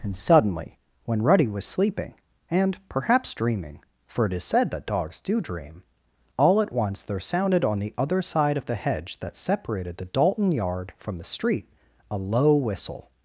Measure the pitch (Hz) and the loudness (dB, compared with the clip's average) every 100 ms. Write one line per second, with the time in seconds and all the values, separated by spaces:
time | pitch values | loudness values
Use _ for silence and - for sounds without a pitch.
0 | 104 95 - 165 107 82 - _ _ _ | 0 0 6 6 6 -2 -8 _ _ _
1 | - 110 113 185 117 101 - - 208 - | -4 0 4 4 4 -2 -4 0 0 -2
2 | 82 - _ _ _ 175 196 185 _ 135 | -10 -12 _ _ _ 0 0 -2 _ -6
3 | 131 254 - - 120 107 80 73 _ _ | 0 0 0 -2 -2 -2 -6 -14 _ _
4 | _ - 107 90 - - 175 76 - 101 | _ 0 0 0 2 2 0 -4 -2 -2
5 | 78 - - 226 156 87 73 82 _ _ | -4 -8 -4 -2 -2 -8 -10 -18 _ _
6 | _ _ _ - 147 202 208 120 104 98 | _ _ _ 2 4 4 0 0 0 -2
7 | - 98 - 175 196 185 120 104 104 - | -4 -6 -2 -2 2 2 2 0 -4 -4
8 | 139 185 180 160 147 143 - 110 147 92 | -2 -2 0 0 2 0 -4 -4 -2 -2
9 | 87 - - - - 208 - 101 87 85 | -6 -10 -8 -6 -2 -2 -2 -4 -4 -8
10 | 92 131 160 196 196 143 92 92 92 - | -4 2 2 4 0 2 0 -2 -6 -10
11 | - 87 - - 233 117 - _ _ _ | -8 -6 -8 -4 -2 -2 -4 _ _ _
12 | _ 190 95 113 151 147 123 95 - - | _ -6 0 4 4 4 2 -4 -6 -8
13 | - _ | -14 _